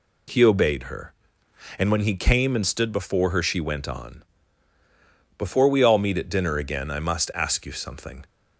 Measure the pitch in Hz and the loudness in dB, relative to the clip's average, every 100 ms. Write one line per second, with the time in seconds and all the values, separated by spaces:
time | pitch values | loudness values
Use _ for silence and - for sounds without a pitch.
0 | _ _ - 123 117 101 82 69 64 57 | _ _ -4 4 6 6 0 0 -8 -14
1 | - _ _ _ _ _ - - 101 107 | -14 _ _ _ _ _ -20 -4 0 2
2 | 104 95 - 123 131 120 95 - 113 101 | 0 2 4 4 2 0 -2 -2 -2 -2
3 | - 95 90 90 87 90 76 73 69 64 | -2 0 2 0 -2 -2 -4 -4 -6 -10
4 | 58 64 _ _ _ _ _ _ _ _ | -12 -18 _ _ _ _ _ _ _ _
5 | _ _ _ _ 101 127 139 139 120 107 | _ _ _ _ -2 4 4 6 6 6
6 | 101 90 - 95 87 76 67 69 71 73 | 2 -2 -2 -2 -2 -4 -4 -6 -6 -4
7 | 82 85 - 87 78 - - - - 69 | -4 -4 -4 -4 -4 -6 -8 -12 -12 -12
8 | - 65 - _ _ | -14 -16 -20 _ _